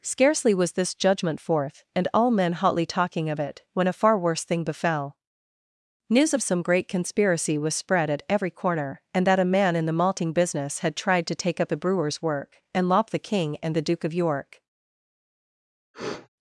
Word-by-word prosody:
Scarcely 265 -5 +3
was 180 -3 +1
this 185 0 -2
judgment 190 -5 +1
forth, 150 -3 -3
and 185 0 +1
all 235 +3 +4
men 185 -6 +2
hotly 175 -2 +1
talking 175 -3 -1
of 150 0 -4
it, 145 - -6
when 185 -1 +1
a 185 - +1
far 220 +4 +4
worse 170 -4 -1
thing 170 -2 -2
befell. 155 -2 -3 0.9
News 280 +7 +4
of 275 - +1
some 185 -4 0
great 180 +1 +2
conspiracy 175 -4 0
was 155 +1 -1
spread 170 -3 +1
at 145 -1 -3
every 200 -2 0
corner, 165 -5 -4
and 185 0 +1
that 190 0 +5
a 185 - +4
man 185 -1 +3
in 165 -1 0
the 160 - -1
malting 175 0 0
business 160 -5 -1
had 165 -4 -2
tried 180 -3 +1
to 170 - -2
take 175 -2 -3
up 175 - 0
the 165 - -3
brewer's 155 -4 -1
work, 150 -4 -5
and 185 -1 +1
lop 215 +5 +3
the 170 - -3
King 165 -4 -3
and 160 0 -4
the 165 - +2
Duke 170 +3 -2
of 165 - -3
York. 165 -6 -3
175 Hz, 195 wpm, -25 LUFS, 160-190 Hz, 0.9 s, that